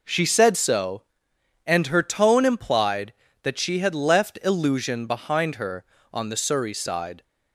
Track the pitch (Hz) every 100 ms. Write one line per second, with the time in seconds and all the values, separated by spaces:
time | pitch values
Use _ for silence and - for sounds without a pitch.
0 | - - 170 - 226 202 - 110 92 95
1 | _ _ _ _ _ _ - 170 147 170
2 | - - 214 240 262 233 - 117 104 101
3 | 101 _ _ _ 139 127 - 180 190 160
4 | 147 175 208 - 190 190 147 131 120 117
5 | 117 120 - 156 165 110 101 92 _ _
6 | _ 117 110 110 - 143 113 101 - 87
7 | 85 87 _ _ _